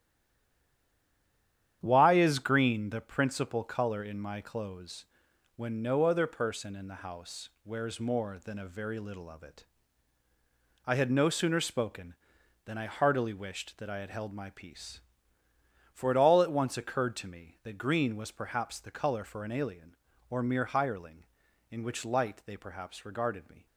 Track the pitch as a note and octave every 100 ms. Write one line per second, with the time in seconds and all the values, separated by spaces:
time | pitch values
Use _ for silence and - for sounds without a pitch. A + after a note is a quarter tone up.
0 | _ _ _ _ _ _ _ _ _ _
1 | _ _ _ _ _ _ _ _ A2 B2+
2 | D#3+ F3+ E3 C#3 - C3+ C3 A2 G#2 A2
3 | - - C3+ - C3 A#2 A2 - B2 G#2
4 | G#2 G2+ G2+ G#2 - A#2 G2+ F2+ F2 -
5 | - _ _ _ _ - A#2 A2+ A#2 C3+
6 | E3 E3+ D#3+ - A2+ - G#2 G2 F#2+ F#2+
7 | F#2+ F2 F#2 - - _ G2+ A2+ A2+ G#2+
8 | A#2 B2 G#2+ F#2+ - G2+ F#2+ F2+ G#2+ A2
9 | G#2 F#2+ E2+ D#2+ D2+ - _ _ _ _
10 | _ _ _ _ _ _ _ _ - B2+
11 | C3 C3+ D#3 - F3 E3 - - G#2+ -
12 | F2 - _ _ _ _ - A2 A2 -
13 | C#3+ C3+ A2+ G2 G2 F2 - - G2+ G2+
14 | G2 A2 G#2+ G2+ G2 - F2+ - - -
15 | _ _ _ _ _ _ _ _ _ -
16 | C3 B2+ D3 F3 E3+ C#3+ C3 - - -
17 | B2 G#2+ F#2+ E2+ E2 _ A2+ G2+ A#2 E3
18 | C3 G#2+ A2 - G#2 B2 A2+ - G#2+ -
19 | D3+ A2+ G2 G#2+ G#2+ B2 C3+ F2+ E2 E2
20 | _ _ _ B2 A#2+ B2+ B2 C3+ C#3 G2
21 | E2+ D#2+ - _ _ _ _ A2+ A#2 -
22 | A2+ B2+ A#2 - - G2+ G2 F#2 F2+ -
23 | G#2 G2+ A#2 F#2+ D#2+ - _